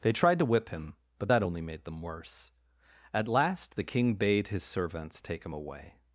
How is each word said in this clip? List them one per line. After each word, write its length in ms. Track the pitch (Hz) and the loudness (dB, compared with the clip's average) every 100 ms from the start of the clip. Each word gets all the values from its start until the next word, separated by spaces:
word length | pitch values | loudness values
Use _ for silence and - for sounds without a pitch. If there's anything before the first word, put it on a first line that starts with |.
They 100 | 113 | 2
tried 280 | 113 175 175 | 6 4 6
to 60 | |
whip 240 | 139 113 - | 4 4 2
him, 260 | 82 78 - _ _ | -10 -10 -14 _ _
but 100 | 101 | 2
that 160 | 120 | 4
only 200 | 92 85 | 4 -2
made 220 | 82 78 | -6 -8
them 180 | 85 80 | -10 -8
worse. 500 | 85 82 - - - _ _ _ _ - - | -8 -8 -12 -16 -18 _ _ _ _ -20 -4
At 140 | 107 110 | -2 2
last 480 | 123 160 185 - - | 2 2 0 -6 -6
the 80 | |
king 300 | - 123 123 | -2 2 2
bade 340 | 98 101 101 101 | 2 4 2 2
his 160 | 101 | -4
servants 580 | - 95 87 85 78 - | -2 -2 -2 -4 -10 -12
take 220 | - 82 | -8 -8
him 100 | 87 | -6
away. 440 | 76 73 69 76 _ _ | -8 -8 -12 -16 _ _